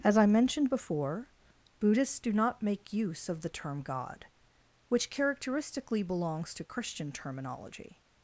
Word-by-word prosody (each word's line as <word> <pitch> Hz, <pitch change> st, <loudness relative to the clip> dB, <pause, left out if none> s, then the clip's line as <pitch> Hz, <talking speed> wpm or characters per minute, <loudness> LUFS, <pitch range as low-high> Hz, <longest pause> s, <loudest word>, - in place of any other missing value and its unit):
As 210 Hz, +1 st, +7 dB
I 215 Hz, -, +10 dB
mentioned 255 Hz, +7 st, +6 dB
before, 170 Hz, -, -2 dB, 0.5 s
Buddhists 235 Hz, +5 st, +4 dB
do 230 Hz, -, -1 dB
not 220 Hz, +3 st, +2 dB
make 205 Hz, 0 st, -2 dB
use 195 Hz, -8 st, -2 dB
of 165 Hz, -3 st, -4 dB
the 170 Hz, -, -4 dB
term 145 Hz, -3 st, -6 dB
God, 130 Hz, -2 st, -7 dB, 0.6 s
which 240 Hz, -1 st, +2 dB
characteristically 275 Hz, -4 st, -1 dB
belongs 170 Hz, -3 st, -3 dB
to 170 Hz, -, -8 dB
Christian 165 Hz, -, -6 dB
terminology. 135 Hz, 0 st, -10 dB
210 Hz, 140 wpm, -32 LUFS, 160-245 Hz, 0.6 s, I